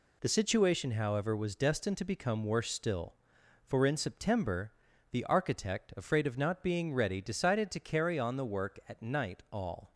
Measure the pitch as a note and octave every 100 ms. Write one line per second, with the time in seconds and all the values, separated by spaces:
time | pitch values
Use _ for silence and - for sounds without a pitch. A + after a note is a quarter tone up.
0 | _ _ B2+ - G#3 A3+ F#3+ E3+ C3+ A2
1 | G#2 G#2 G#2 G#2+ G#2+ G2 C3+ D3+ - F#3+
2 | F#3 F#3+ B2+ A2 G#2+ A2+ - - A#2 F#2
3 | E2 _ _ _ _ _ _ C3 C3+ D3+
4 | - - - A#3 B2+ F2 A2 _ _ _
5 | _ B2 - F3 - B2+ A#2 G#2 - -
6 | - D#3 D3 B2 D3 F3+ F3+ F3 E3 B2+
7 | G#2 F#2+ F#2+ A2 F3 G#3 G#3 - - D#3
8 | E3+ D#3+ A#2 C3 B2+ G2+ G2 - - A2
9 | A2+ D3 G#2+ F#2 _ G#2+ F2+ F2 -